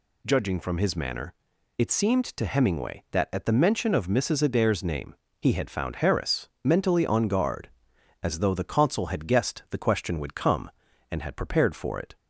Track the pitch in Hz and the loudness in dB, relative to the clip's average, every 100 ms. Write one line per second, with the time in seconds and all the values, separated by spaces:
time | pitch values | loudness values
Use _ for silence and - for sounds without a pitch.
0 | _ _ 104 131 98 92 90 87 98 82 | _ _ 0 0 2 -2 0 0 0 0
1 | 65 60 78 _ _ _ _ - 117 - | -4 -6 -8 _ _ _ _ -4 -2 0
2 | 208 254 247 - 98 135 117 80 57 50 | 2 2 -2 -4 -2 2 2 2 -6 -10
3 | _ 95 80 98 - 113 175 220 226 156 | _ -2 0 -2 2 4 4 2 0 0
4 | 90 107 - 147 147 120 110 98 90 73 | 2 0 0 0 2 4 2 2 -2 -4
5 | - - _ _ 139 92 71 - 67 - | -6 -16 _ _ 0 2 -4 -4 -6 0
6 | 175 175 - - - _ 127 170 190 175 | 0 0 -2 -6 -8 _ 2 2 2 2
7 | - 110 110 95 71 - - _ _ _ | 2 2 2 0 0 -4 -12 _ _ _
8 | _ _ 90 80 98 90 87 - 147 - | _ _ -6 0 0 0 0 2 2 0
9 | 87 82 80 123 - - - - - 101 | -4 -4 2 0 0 -12 -10 -2 0 0
10 | - 82 71 - 156 80 50 _ _ _ | -2 -4 -4 -2 0 0 -4 _ _ _
11 | _ 80 71 - - 165 117 - 67 50 | _ -6 -6 -8 -2 2 0 0 -6 -6
12 | 50 - | -10 -16